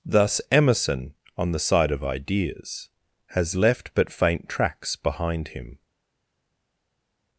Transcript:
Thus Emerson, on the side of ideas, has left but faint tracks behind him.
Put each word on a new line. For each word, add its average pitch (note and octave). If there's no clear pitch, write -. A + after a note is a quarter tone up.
Thus G#2
Emerson, D#2+
on F2+
the E2
side D#2+
of C#2
ideas, C#2
has F2+
left A2
but -
faint E2+
tracks -
behind E2
him. B1